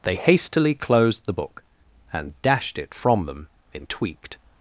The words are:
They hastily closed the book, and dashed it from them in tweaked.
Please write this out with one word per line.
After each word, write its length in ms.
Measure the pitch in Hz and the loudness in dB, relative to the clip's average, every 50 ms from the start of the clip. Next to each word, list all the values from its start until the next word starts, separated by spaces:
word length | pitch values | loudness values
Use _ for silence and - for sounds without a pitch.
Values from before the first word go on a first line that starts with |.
| - | -2
They 120 | 92 92 | -2 -4
hastily 580 | - - 160 180 175 - - - 165 156 151 147 | 2 4 4 4 4 4 0 0 0 0 0 0
closed 540 | - - - 123 117 117 117 107 - _ | -4 0 2 4 4 4 4 2 -2 _
the 120 | - 90 | -6 -6
book, 280 | 82 73 - _ - _ _ _ _ _ _ _ _ _ _ | -6 -6 -8 _ -20 _ _ _ _ _ _ _ _ _ _
and 280 | - 85 71 73 73 _ | -8 -8 -8 -8 -14 _
dashed 380 | - 131 139 127 - - - - | 2 2 2 2 0 -8 -10 -10
it 160 | 69 _ - | -12 _ -14
from 320 | - - 123 117 104 85 | -2 2 2 2 2 0
them 220 | 73 67 71 78 _ _ _ _ _ - | -4 -8 -12 -16 _ _ _ _ _ -14
in 120 | - - | -14 -10
tweaked. 520 | _ - - 127 - - _ - - - _ _ _ _ _ | _ -6 -4 -4 -6 -6 _ -18 -18 -18 _ _ _ _ _